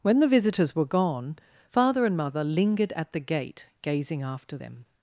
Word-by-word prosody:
When 215 +6 +4
the 310 - +6
visitors 215 - +3
were 160 -1 +2
gone, 155 -3 -1 0.3
father 255 0 +3
and 195 -7 +1
mother 150 0 -3
lingered 205 +7 +1
at 160 0 -7
the 165 - -3
gate 150 -1 -6
gazing 145 0 -3
after 130 +2 -9
them. 120 -3 -15
160 Hz, 180 wpm, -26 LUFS, 145-210 Hz, 0.3 s, the